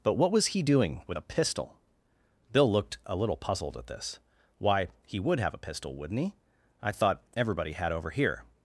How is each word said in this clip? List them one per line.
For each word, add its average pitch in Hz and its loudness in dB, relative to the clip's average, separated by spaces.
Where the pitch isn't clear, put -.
'But 110 2
what 160 2
was 214 2
he 196 -2
doing 131 4
with 85 -4
a 78 -4
pistol?' - -2
Bill 131 4
looked 101 0
a 95 -4
little 95 0
puzzled 85 -4
at 60 -12
this. - -12
'Why, 98 2
he 101 -6
would 147 0
have 87 0
a 76 -16
pistol, 73 -10
wouldn't 78 -6
he? 190 -4
I 104 -2
thought 98 2
everybody 87 0
had 82 -2
over 82 -2
here.' 120 -2